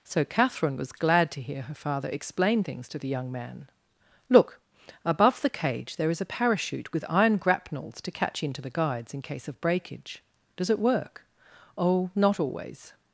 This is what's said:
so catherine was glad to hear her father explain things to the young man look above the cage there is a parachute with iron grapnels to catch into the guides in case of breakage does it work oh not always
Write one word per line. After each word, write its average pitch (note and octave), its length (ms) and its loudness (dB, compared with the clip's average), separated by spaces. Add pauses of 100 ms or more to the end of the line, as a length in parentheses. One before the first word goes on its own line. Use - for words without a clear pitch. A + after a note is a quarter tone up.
so - 220 0
catherine E3 520 0
was C#3 140 -6
glad E3 400 2
to C#3+ 100 -10
hear C3+ 220 -8
her D3 120 -10
father C#3 340 -4
explain G3+ 540 -2
things B2+ 280 -6
to D3+ 100 -10
the C3+ 100 -6
young B2+ 240 -4
man B2 360 -10 (600)
look - 320 8 (420)
above G3 380 4
the C#4 80 2
cage B2 480 -4
there D#3+ 140 0
is E3+ 100 -2
a F#3+ 100 -6
parachute G#3+ 640 -2
with D#3+ 160 -2
iron G#3 300 4
grapnels C#3+ 640 -2
to - 100 -8
catch - 320 -4
into C#3 180 -6
the C3 80 -10
guides B2 440 -4
in C#3 80 -8
case C#3 260 -10
of C#3 140 -12
breakage - 600 -4 (360)
does F3+ 120 -2
it A3 100 2
work G3+ 460 0 (520)
oh F#3 360 2
not G3+ 280 2
always - 520 -6 (200)